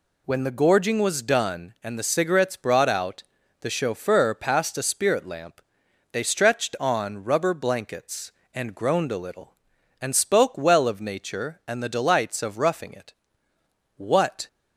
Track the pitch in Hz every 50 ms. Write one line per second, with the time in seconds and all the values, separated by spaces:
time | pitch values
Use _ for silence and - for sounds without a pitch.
0 | _ _ _ _ _ - 131 131 131 135 123 117 147 165 190 202 180 214 226 214
1 | 208 196 165 139 117 113 139 127 113 98 90 85 85 90 _ _ - 113 120 113
2 | 110 - - 170 170 160 180 190 190 185 - _ - 123 123 131 139 135 107 95
3 | 90 92 - - - _ _ _ _ _ _ _ - 120 - - 139 120 107 -
4 | - - 214 202 135 113 107 _ - 131 131 156 165 - - 143 131 - - _
5 | 196 202 156 98 80 92 85 82 82 82 _ _ _ _ _ _ _ _ _ _
6 | _ _ - 120 113 - - - 190 220 226 - - - - - 139 131 120 110
7 | 101 101 104 101 95 113 139 160 170 185 180 151 127 123 123 120 107 - - 82
8 | _ - - - - - _ _ _ _ _ 127 123 113 95 - 113 131 160 175
9 | 165 135 107 92 87 90 - 85 80 _ _ _ _ _ _ _ _ _ _ _
10 | 131 131 135 - - _ 196 214 254 254 - - 139 165 175 160 131 120 107 98
11 | 107 104 98 95 - - - 95 113 151 165 _ _ - 120 123 120 117 117 120
12 | 123 160 180 151 113 - - - 117 110 98 110 139 165 160 - - 95 - 98
13 | - - _ _ _ _ _ _ _ _ _ _ _ _ _ _ _ _ _ _
14 | 98 104 147 190 170 - - - - - _ _ _ _ _